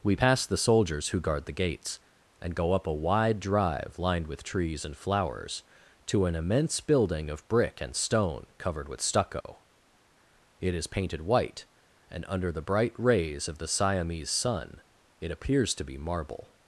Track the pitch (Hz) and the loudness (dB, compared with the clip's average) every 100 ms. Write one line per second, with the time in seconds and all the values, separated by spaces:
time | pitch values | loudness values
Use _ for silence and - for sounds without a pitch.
0 | 104 98 127 131 - 95 - 113 90 73 | 2 4 4 4 2 0 6 6 4 -2
1 | - 95 82 76 - 78 92 73 - - | -2 0 0 -2 -4 -2 -2 -2 -8 -12
2 | _ _ _ _ 90 85 85 95 - 76 | _ _ _ _ -6 0 2 2 0 -2
3 | 82 104 110 107 92 104 90 67 - - | 2 4 4 0 2 2 2 0 -6 -2
4 | 90 87 78 73 - 98 82 76 78 71 | 0 0 -2 -8 -4 -2 -2 -2 -8 -6
5 | - 101 85 53 50 - _ - - _ | 0 0 0 -4 -10 -12 _ -20 -20 _
6 | - 104 92 82 82 120 165 - - 143 | 0 2 2 0 2 2 2 -2 2 4
7 | 98 78 76 76 _ 117 101 - 67 - | 4 0 -4 -8 _ 2 2 -2 -8 -4
8 | - 113 95 65 - _ 92 78 69 64 | 0 2 2 -2 -10 _ -6 -4 -8 -4
9 | - 104 92 - - - _ _ _ _ | 0 0 0 -6 -10 -18 _ _ _ _
10 | _ _ _ _ _ _ 92 85 - 101 | _ _ _ _ _ _ -2 -2 -4 -4
11 | 90 78 82 120 82 - - _ _ _ | -4 -4 0 2 0 -8 -20 _ _ _
12 | _ - - 95 90 80 76 98 117 - | _ -12 -4 -2 -2 -4 0 2 0 2
13 | 120 110 80 71 - 73 80 - 98 95 | 4 4 2 -4 -8 -8 -4 0 2 2
14 | 82 82 69 - - 98 50 - _ _ | 0 -4 -4 -2 0 -2 -6 -16 _ _
15 | _ _ 82 - - 139 107 - 71 67 | _ _ -8 -6 0 2 2 -2 -6 -6
16 | 78 87 76 - - _ | -4 -4 -6 -12 -14 _